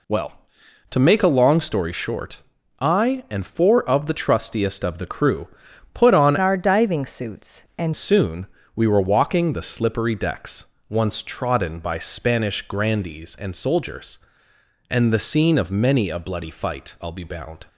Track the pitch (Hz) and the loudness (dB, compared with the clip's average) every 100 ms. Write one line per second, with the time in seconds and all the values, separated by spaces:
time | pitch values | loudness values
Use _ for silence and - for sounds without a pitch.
0 | _ 104 73 - _ _ - _ _ 127 | _ -4 -4 -14 _ _ -20 _ _ 2
1 | 139 208 185 127 127 160 - 104 85 - | 4 4 4 6 4 4 0 -4 -4 -6
2 | - 107 71 - _ _ _ _ 139 180 | -6 -6 -8 -14 _ _ _ _ 0 2
3 | 240 262 - 101 101 - 180 240 - 135 | 0 -2 -6 -6 -6 2 4 4 2 0
4 | 151 156 - 117 - 110 98 - 92 82 | 0 -4 2 0 0 -2 -2 -2 -4 -4
5 | 90 - 147 76 - - - - - - | -10 0 0 0 -8 -18 -20 -20 -20 4
6 | 240 180 143 143 190 190 190 202 233 160 | 6 6 4 4 0 2 2 2 2 0
7 | - - 117 98 - - _ - 165 156 | -4 -8 -10 -10 -18 -20 _ -6 -4 -2
8 | - 202 101 82 98 _ _ - 110 104 | 2 2 2 -4 -12 _ _ 0 4 4
9 | 95 104 139 175 170 98 - - 113 120 | 4 2 2 0 0 -2 -6 -2 -2 0
10 | 117 107 87 - - - - _ _ 107 | -2 -2 -4 -6 -10 -10 -12 _ _ -2
11 | 110 - - - 123 123 87 82 85 82 | 0 -2 -6 -6 -2 0 -2 -4 -6 -6
12 | - - 120 120 107 - - 98 110 110 | -6 -2 0 0 -2 -4 -6 -2 0 0
13 | 87 76 82 - 101 87 127 165 - 64 | -4 -10 -14 -10 -8 -4 0 -2 -2 -12
14 | - - _ _ _ _ _ _ _ 123 | -12 -14 _ _ _ _ _ _ _ 2
15 | 120 110 - 156 160 151 87 98 127 139 | 2 2 0 2 2 2 0 0 2 2
16 | 95 82 82 90 80 - 95 71 - - | 0 -4 -6 -8 -8 -6 -6 -6 -12 -12
17 | 85 87 85 85 78 80 - | -12 -10 -12 -12 -12 -16 -20